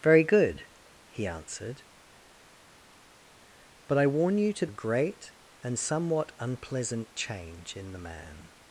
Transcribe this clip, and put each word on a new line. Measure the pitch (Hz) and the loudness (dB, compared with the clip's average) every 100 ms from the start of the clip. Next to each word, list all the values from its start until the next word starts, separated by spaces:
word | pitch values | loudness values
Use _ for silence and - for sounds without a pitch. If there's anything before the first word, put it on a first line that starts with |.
Very | 156 160 | 10 8
good," | 160 208 131 76 - - - - - | 8 4 4 0 -14 -20 -20 -20 -16
he | - 98 | -6 -6
answered," | 82 - - 107 135 - - - - - - - - - - - - - - - - - - - - - | -6 -10 -12 -12 -12 -18 -20 -20 -20 -20 -20 -20 -20 -20 -20 -20 -20 -20 -20 -20 -20 -20 -20 -20 -20 0
but | 143 | 4
I | 143 | 4
warn | 147 175 208 | 4 2 4
you | 208 | 2
to | 202 | 0
a | 160 | -4
great | 104 110 117 160 - - - - - | -4 -2 0 0 -4 -20 -20 -20 -12
and | 147 123 | -6 -4
somewhat | - 156 170 156 156 - | -2 -2 0 -2 -2 -6
unpleasant | 117 127 - 131 117 117 110 | -6 -6 -6 -6 -4 -6 -8
change | - - 101 85 87 87 | -10 -8 -8 -12 -14 -14
in | 98 98 | -12 -12
the | 95 | -12
man." | 85 80 78 78 85 - - | -12 -14 -16 -18 -20 -20 -20